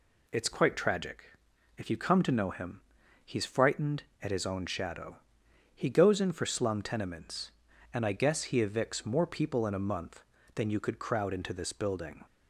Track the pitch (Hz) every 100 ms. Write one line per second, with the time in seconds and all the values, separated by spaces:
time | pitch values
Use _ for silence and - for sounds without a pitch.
0 | _ _ _ 120 - - 160 - - 90
1 | 78 - - - _ _ _ - - 110
2 | - 185 165 120 95 - 90 98 _ _
3 | _ _ - 110 - - 131 - 147 147
4 | - _ 101 95 95 95 87 - 92 82
5 | - - _ _ _ _ _ - 143 135
6 | 196 202 190 160 117 - 120 107 101 113
7 | 95 82 - - - _ _ - - 123
8 | 110 98 135 160 - 127 104 110 107 -
9 | - 135 170 - 151 127 110 98 98 95
10 | 73 - _ _ - - 113 104 - 110
11 | - 113 98 92 90 92 87 - 104 95
12 | 80 73 - _